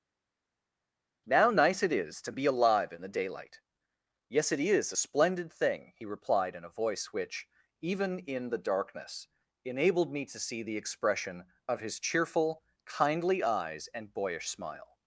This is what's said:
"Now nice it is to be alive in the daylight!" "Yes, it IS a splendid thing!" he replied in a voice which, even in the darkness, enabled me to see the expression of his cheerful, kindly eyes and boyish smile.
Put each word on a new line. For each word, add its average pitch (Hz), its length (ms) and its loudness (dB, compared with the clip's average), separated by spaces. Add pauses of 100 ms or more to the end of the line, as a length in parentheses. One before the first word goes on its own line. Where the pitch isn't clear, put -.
(1300)
"Now 156 220 6
nice 190 340 4
it 180 80 2
is 87 300 -2
to 120 120 -8
be 135 120 -4
alive 113 480 4
in 85 80 -12
the 95 80 -10
daylight!" 92 520 -6 (680)
"Yes, 147 240 2
it 147 60 0
IS 151 340 2
a 92 40 -2
splendid 170 580 0
thing!" 101 440 -2
he 117 80 -10
replied 98 520 0
in 85 80 -12
a 85 140 -14
voice 110 340 -2
which, - 360 -6 (320)
even 185 380 -2
in 127 300 -6
the 113 100 -2
darkness, 95 720 -4 (360)
enabled 151 460 2
me 143 140 -6
to - 160 -12
see 113 240 -6
the 107 120 -4
expression 98 680 -2 (240)
of 120 100 -2
his 107 220 -8
cheerful, 160 640 0 (220)
kindly 170 540 0
eyes 85 540 -2
and 110 180 -10
boyish 90 360 -4
smile. - 580 -10